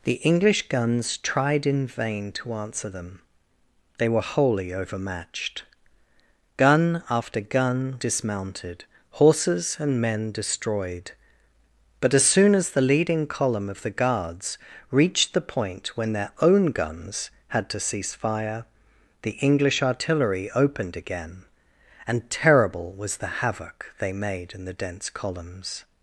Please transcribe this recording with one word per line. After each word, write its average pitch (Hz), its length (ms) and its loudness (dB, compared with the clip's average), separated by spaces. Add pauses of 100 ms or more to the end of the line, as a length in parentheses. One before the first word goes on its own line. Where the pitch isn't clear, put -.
The 123 200 -2
English 180 440 2
guns 120 480 0
tried 143 520 0
in 139 180 2
vain 107 460 -4
to 117 220 -10
answer 107 360 -8
them: 92 320 -12 (800)
they 117 100 2
were 113 180 0
wholly 101 460 0
overmatched. 95 880 -8 (960)
Gun 165 500 4
after 117 320 -2
gun 127 640 -2
dismounted, 98 840 -6 (280)
horses 170 680 4
and 139 220 0
men 110 320 -2
destroyed; 98 800 -4 (880)
but - 120 2
as 135 120 6
soon 202 300 6
as 185 160 0
the 135 100 2
leading 156 440 2
column 113 440 -2
of 98 140 -10
the 107 120 -4
guards 101 600 -2 (340)
reached 165 420 4
the - 160 0
point 98 460 -6
when 110 160 -2
their 104 300 -2
own 180 320 6
guns 82 580 -6 (240)
had 107 140 0
to 104 100 -6
cease - 340 -6
fire, 110 520 -4 (560)
the 110 180 -6
English 139 420 2
artillery 127 720 0
opened 123 420 0
again, 87 480 -10 (600)
and 117 240 -2
terrible 98 680 4
was 101 200 -6
the - 240 -8
havoc - 600 -6
they 98 120 -2
made 95 420 -6
in 95 120 -12
the 92 100 -8
dense 92 340 -8
columns. 90 760 -10 (180)